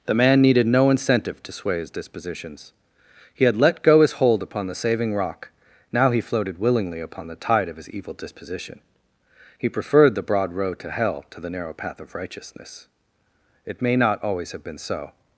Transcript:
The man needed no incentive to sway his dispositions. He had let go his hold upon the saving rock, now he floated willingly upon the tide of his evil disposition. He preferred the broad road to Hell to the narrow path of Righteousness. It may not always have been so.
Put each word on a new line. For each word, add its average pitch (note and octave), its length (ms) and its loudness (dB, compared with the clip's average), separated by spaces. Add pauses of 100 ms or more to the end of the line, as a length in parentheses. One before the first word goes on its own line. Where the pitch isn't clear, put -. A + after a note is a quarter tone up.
The A2 80 -2
man C3 280 4
needed B2 260 6
no C3 220 4
incentive B2+ 540 0
to - 80 -16
sway F#2 280 -4
his D#2+ 120 -8
dispositions. E2 800 -12 (600)
He C3 120 2
had A2+ 140 2
let D#3 240 2
go D#3 180 8
his D3+ 120 4
hold A2+ 300 2
upon G2+ 240 -6
the F#2 80 -8
saving A2+ 400 -2
rock, F#2 340 -4 (440)
now B2 180 4
he A#2+ 100 0
floated F#2+ 380 -4
willingly G2 420 0
upon D#2+ 260 -12
the E2 80 -12
tide G#2 340 0
of D#2+ 60 -12
his D#2 140 -16
evil - 240 -12
disposition. - 640 -12 (760)
He B2 120 -4
preferred C3+ 460 4
the G2 80 -4
broad G2 300 -2
road F#2 280 -4
to D#2+ 100 -10
Hell F#2 400 -4
to - 100 -16
the E2+ 80 -8
narrow F2 240 -8
path - 260 -10
of - 160 -16
Righteousness. - 720 -14 (760)
It - 160 -12
may B2 160 0
not A2+ 260 2
always F#2+ 300 -4
have E2 100 -12
been D#2+ 160 -12
so. D2 320 -8 (260)